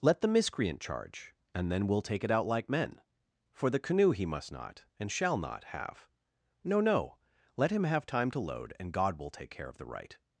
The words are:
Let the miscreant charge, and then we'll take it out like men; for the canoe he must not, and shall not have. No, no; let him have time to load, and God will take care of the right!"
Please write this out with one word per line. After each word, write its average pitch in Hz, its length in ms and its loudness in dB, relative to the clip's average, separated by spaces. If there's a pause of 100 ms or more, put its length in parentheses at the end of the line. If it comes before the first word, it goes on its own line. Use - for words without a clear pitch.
Let 151 180 6
the 220 60 2
miscreant 170 540 2
charge, - 540 -10 (180)
and 90 180 0
then 95 140 2
we'll 101 160 4
take 101 220 -2
it 107 80 0
out 110 160 2
like 117 240 -2
men; 143 320 -2 (480)
for - 180 0
the 127 80 2
canoe 185 320 4
he 98 160 2
must 78 260 -4
not, 62 340 -12 (140)
and 104 120 -4
shall 180 260 0
not 64 280 -6
have. - 440 -10 (540)
No, 202 180 2
no; 190 380 2 (360)
let 139 140 2
him 208 140 0
have 156 240 0
time 123 240 0
to 139 80 -4
load, 64 400 -6
and 90 140 -8
God 92 260 2
will 73 100 -8
take - 220 -14
care 67 180 -10
of 64 80 -16
the - 80 -12
right!" 53 320 -12 (240)